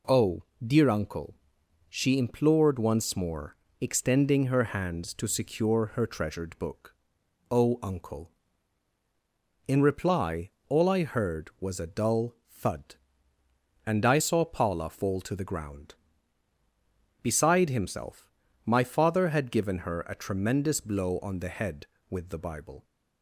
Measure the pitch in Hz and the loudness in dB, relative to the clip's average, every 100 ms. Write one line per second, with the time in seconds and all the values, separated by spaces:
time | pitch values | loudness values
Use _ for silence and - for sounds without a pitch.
0 | - 131 101 87 _ _ 117 147 139 104 | 4 4 4 0 _ _ 2 6 6 4
1 | 104 - 73 - _ _ _ _ _ - | -2 -8 -12 -18 _ _ _ _ _ -2
2 | 131 135 120 - 147 156 151 127 110 110 | 0 2 0 2 2 6 4 4 2 2
3 | - 101 87 78 - _ _ _ 127 - | 0 -4 -4 -6 -10 _ _ _ -4 -2
4 | - 131 139 139 131 127 117 104 92 85 | 2 4 4 2 2 0 0 -2 -4 -6
5 | 87 - 107 - 110 - 110 113 107 - | -10 -8 -4 -4 -6 -2 0 0 0 -2
6 | 113 - 78 85 82 - 82 - - _ | -4 -4 -6 -6 -10 -8 -10 -10 -20 _
7 | _ _ _ _ _ 120 120 120 104 92 | _ _ _ _ _ 2 2 0 -6 -8
8 | - 71 - _ _ _ _ _ _ _ | -10 -14 -14 _ _ _ _ _ _ _
9 | _ _ _ _ _ _ - 139 143 139 | _ _ _ _ _ _ 0 4 4 2
10 | 175 175 85 82 85 _ _ 147 180 190 | 0 0 0 -4 -8 _ _ 2 2 2
11 | 151 127 98 80 78 _ 95 90 85 101 | 0 -2 -2 -4 -10 _ -8 -6 -8 -2
12 | 110 113 117 _ _ - 120 78 - - | 2 2 -2 _ _ -4 -4 -4 -12 -20
13 | _ _ _ _ _ _ _ _ - 107 | _ _ _ _ _ _ _ _ -2 2
14 | 117 147 - 170 165 - 117 85 80 - | 4 2 2 0 -2 0 0 0 -6 -4
15 | 98 95 - 95 92 87 73 71 76 - | -2 -2 -6 -8 -6 -8 -8 -16 -20 -20
16 | _ _ _ _ _ _ _ _ _ _ | _ _ _ _ _ _ _ _ _ _
17 | _ _ 120 - 151 180 175 123 90 - | _ _ -2 2 4 4 2 0 -2 -6
18 | - - _ _ _ _ - 120 127 - | -12 -16 _ _ _ _ 2 2 4 2
19 | 160 180 180 151 127 113 101 92 87 85 | 4 4 0 0 0 -2 0 -4 -4 -6
20 | - 101 - 95 104 139 147 143 104 101 | -6 -10 -4 -2 0 0 0 -4 -2 -2
21 | 92 90 101 92 87 - 104 73 - _ | 0 -2 -4 -6 -8 -4 -6 -6 -16 _
22 | _ 92 87 82 85 76 73 67 _ _ | _ -8 -8 -8 -8 -10 -14 -20 _ _
23 | _ _ | _ _